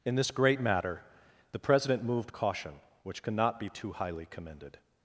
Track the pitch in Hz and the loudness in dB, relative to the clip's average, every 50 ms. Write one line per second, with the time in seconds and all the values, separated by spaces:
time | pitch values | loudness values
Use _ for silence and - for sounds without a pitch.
0 | _ 127 117 127 131 - 135 131 135 131 139 131 123 113 98 90 87 92 85 85 | _ 2 2 2 0 0 2 4 4 4 4 4 2 2 2 2 2 -2 -6 -6
1 | - - - - - - - _ _ _ - 107 - - 139 139 - 135 131 117 | -12 -20 -20 -20 -20 -20 -20 _ _ _ -10 -6 4 4 4 6 6 2 0 0
2 | 117 117 120 120 110 - - - 117 101 92 - - 78 71 71 - _ _ _ | 2 0 0 0 -2 -4 -4 0 0 0 0 -2 -8 -12 -14 -16 -20 _ _ _
3 | _ 98 92 - - 117 107 107 113 117 113 - 110 98 - - - 104 87 - | _ -10 -10 -6 -4 -2 2 2 2 2 2 -2 -10 -10 -8 -8 -8 -8 -4 -4
4 | 98 90 85 82 82 - - - 85 80 78 73 73 71 - - _ _ _ _ | -4 -4 -4 -6 -10 -10 -12 -12 -12 -12 -14 -14 -16 -18 -18 -20 _ _ _ _